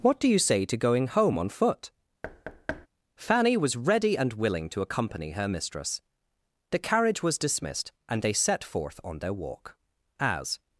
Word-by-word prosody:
What 265 +3 +4
do 280 - +3
you 215 -6 +6
say 95 - +4
to 120 - -2
going 120 +2 +3
home 210 +10 +3
on - - -2
foot?" - - 0 1.2
Fanny 235 +1 +3
was 140 - +1
ready 210 - +2
and 130 -3 0
willing 95 -7 -2
to 100 - -4
accompany 100 -8 -4
her 100 -1 -3
mistress. 95 -4 -4 0.7
The 175 - +1
carriage 220 0 +2
was 165 -3 +1
dismissed, 150 -3 -2 0.2
and 115 -2 -3
they 105 -1 +2
set - - +3
forth - - -7
on 80 - -10
their 90 +4 -4
walk. 95 -4 -11 0.4
As - - -1
125 Hz, 165 wpm, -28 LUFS, -, 1.2 s, you